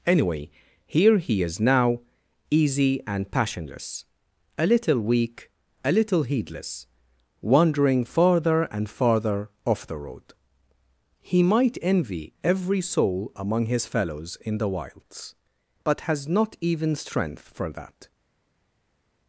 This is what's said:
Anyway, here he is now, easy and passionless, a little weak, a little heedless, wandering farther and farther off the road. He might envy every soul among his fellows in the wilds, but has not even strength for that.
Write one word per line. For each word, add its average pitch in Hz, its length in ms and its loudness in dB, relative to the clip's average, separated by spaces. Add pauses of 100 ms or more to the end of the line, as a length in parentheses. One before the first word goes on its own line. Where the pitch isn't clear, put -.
Anyway, 90 440 0 (360)
here 202 320 4
he 110 240 0
is 85 180 -4
now, 120 400 2 (500)
easy 139 580 2
and 98 240 -4
passionless, 82 720 -6 (520)
a 156 100 0
little 196 320 2
weak, 117 500 -2 (340)
a 131 80 0
little 190 320 2
heedless, 113 640 -6 (540)
wandering 139 640 4
farther 165 580 2
and 104 260 -4
farther 110 600 0 (160)
off 113 220 0
the 80 100 -8
road. 71 380 -12 (880)
He 180 200 2
might 226 400 2
envy 117 520 -2 (100)
every 190 380 0
soul 104 540 -2
among 107 320 -2
his 120 180 -2
fellows 82 560 -4
in 107 160 -4
the 107 100 -2
wilds, - 680 -10 (480)
but 151 180 0
has 147 260 -4
not 214 320 0
even 156 360 0
strength - 580 -6
for 82 180 -6
that. - 380 -16 (1200)